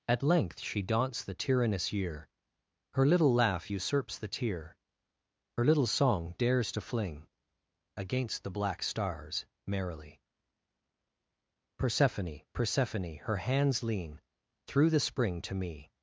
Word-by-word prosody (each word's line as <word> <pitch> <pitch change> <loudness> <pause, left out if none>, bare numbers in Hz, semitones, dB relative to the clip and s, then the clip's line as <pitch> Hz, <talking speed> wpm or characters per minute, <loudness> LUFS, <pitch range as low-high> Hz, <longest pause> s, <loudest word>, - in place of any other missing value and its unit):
At 120 +1 +2
length 140 - +3
she 105 - -2
daunts 115 +5 0
the 95 - -7
tyrannous 110 -5 +1
year, 85 -7 -4 0.6
Her 135 - +4
little 155 -3 +6
laugh 105 -7 +2
usurps 100 +8 -1
the 105 - -7
tear, 90 - -4 0.8
Her 120 - +2
little 150 -4 +5
song 100 -9 +2
dares 125 -2 +2
to 110 - -3
fling 90 -9 -5 0.7
Against 115 +5 -3
the 100 - -6
black 100 -1 -2
stars, - - -3 0.2
merrily. 90 -7 -5 1.6
Persephone, 105 - +1
Persephone 110 - -1
her 110 - -1
hands 130 +3 +2
lean 90 -10 -4 0.5
through 150 +4 +5
the 155 -2 +4
spring 110 -11 0
to 95 - -5
me. 85 -6 -6
110 Hz, 125 wpm, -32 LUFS, 90-130 Hz, 1.6 s, little